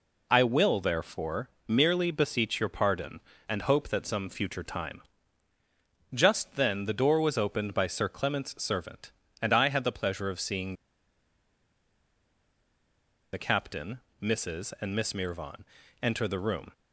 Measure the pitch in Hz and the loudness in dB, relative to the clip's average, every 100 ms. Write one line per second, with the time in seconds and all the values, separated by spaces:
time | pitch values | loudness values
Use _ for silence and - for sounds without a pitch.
0 | _ _ _ 123 127 123 107 107 92 82 | _ _ _ 6 6 4 4 2 2 0
1 | - - 80 87 - _ - 113 160 180 | -2 -6 -4 -4 -6 _ 0 4 4 2
2 | 175 156 131 - 110 - 107 - 101 90 | -2 0 0 0 -2 0 -4 2 2 2
3 | 71 - _ - - 107 - 143 - 101 | -4 -12 _ -20 -6 -4 2 2 2 -4
4 | - 107 95 - 98 - 85 90 80 - | -2 -4 -4 -4 -4 -4 -6 -6 -6 -10
5 | - _ _ _ _ _ _ _ _ _ | -20 _ _ _ _ _ _ _ _ _
6 | _ 123 180 226 - - 123 98 101 104 | _ 4 4 4 -6 0 0 2 -2 2
7 | 135 160 156 120 104 107 104 98 95 - | 4 4 2 0 0 0 0 0 0 0
8 | 104 - 139 143 135 - - 95 - - | -2 0 -2 -2 -6 -8 -2 -2 -2 -16
9 | - _ _ _ 113 117 139 139 123 - | -20 _ _ _ 2 4 4 2 -2 -2
10 | 101 98 98 90 - 95 92 92 _ _ | -2 0 -4 -4 -4 -4 -4 -8 _ _
11 | _ _ _ _ _ _ _ _ _ _ | _ _ _ _ _ _ _ _ _ _
12 | _ _ _ _ _ _ _ _ _ _ | _ _ _ _ _ _ _ _ _ _
13 | _ _ _ 95 - 104 - 85 78 127 | _ _ _ -8 0 0 0 -8 -8 -10
14 | _ _ 104 110 92 82 98 - 101 104 | _ _ -2 -2 -2 -6 -8 -8 -4 -2
15 | 110 101 92 85 71 - - - - _ | -2 -4 -4 -4 -10 -12 -20 -20 -20 _
16 | 123 113 107 92 104 85 - _ _ | -2 0 -2 -2 -2 -4 -8 _ _